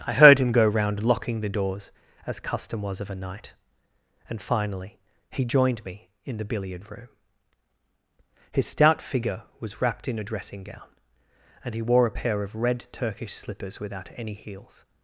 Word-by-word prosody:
I - - -1
heard 145 -2 +12
him 125 -2 +2
go 115 -2 +6
round 105 -1 +1
locking 115 -1 0
the 105 - -3
doors, 100 0 -4 0.3
as - - -3
custom 115 - -3
was 100 -1 -5
of 100 0 -7
a - - -6
night, 95 +1 -10 0.7
and 110 -3 -7
finally 105 -3 -3 0.3
he 130 - -2
joined 130 -2 +2
me 95 0 -12 0.2
in 125 -5 -6
the 110 - -5
billiard 100 -2 -6
room. 120 +3 -14 1.4
His - - +3
stout 155 +1 +6
figure 120 -8 -3 0.2
was 110 -1 -9
wrapped 125 0 -1
in 120 -4 -2
a 105 - -4
dressing 100 -2 -5
gown, 100 - -14 0.8
and 120 -3 -6
he 115 - -3
wore 120 +1 +5
a 110 - -9
pair 105 -4 -2
of 100 +2 -9
red 120 +2 -1
Turkish 115 -2 -5
slippers 100 -1 -7
without 100 -2 -8
any 110 -3 -7
heels. 100 -1 -15
110 Hz, 175 wpm, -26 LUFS, 100-120 Hz, 1.4 s, heard